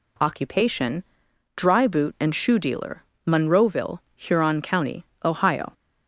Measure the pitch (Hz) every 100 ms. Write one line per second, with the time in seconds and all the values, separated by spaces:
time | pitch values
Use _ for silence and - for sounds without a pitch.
0 | _ _ 151 - 143 - 233 - 123 160
1 | - _ _ _ _ - 180 202 254 160
2 | 147 - 156 151 - 226 147 - - -
3 | _ _ - 160 156 180 226 147 87 87
4 | _ _ - 170 156 156 - 185 135 143
5 | - _ 165 160 190 147 - _ _ _